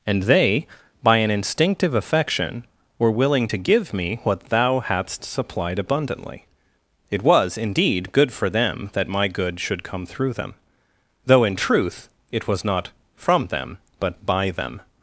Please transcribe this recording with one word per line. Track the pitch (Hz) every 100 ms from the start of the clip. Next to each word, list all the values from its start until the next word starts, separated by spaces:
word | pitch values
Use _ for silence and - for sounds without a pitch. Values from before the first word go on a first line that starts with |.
And | - 98
they, | 98 165 123 113 - - _ _
by | 113 113
an | 110
instinctive | 104 101 - 170 196 175
affection, | 120 - 160 151 - 85 117 - _ _ _
were | 117
willing | 110 135 139 113
to | 101
give | 92 220 185
me | 98 87 117
what | - 95 -
thou | 113 123 131
hadst | - 92 92 -
supplied | - - 123 - 87 92
abundantly. | 95 147 143 - - - _ _ _ _ _ _ _
It | 98
was, | 120 165 92 110
indeed, | 110 107 190 92 95
good | 131 143
for | - 98
them | 104 117 - 101
that | 101 95
my | 98 101
good | 90 90 87
should | - 92
come | - 92
through | 90 - 135
them, | 117 52 - _ _ _ _ _ _
though, | - 131
in | 107 98
truth, | - 214 90 - - _ _
it | 113 -
was | 98
not | 104 92 - _ _
from | _ - 175 92
them | 69 65 - _ _
but | 92 -
by | 98 95 98
them. | 90 69 76 - _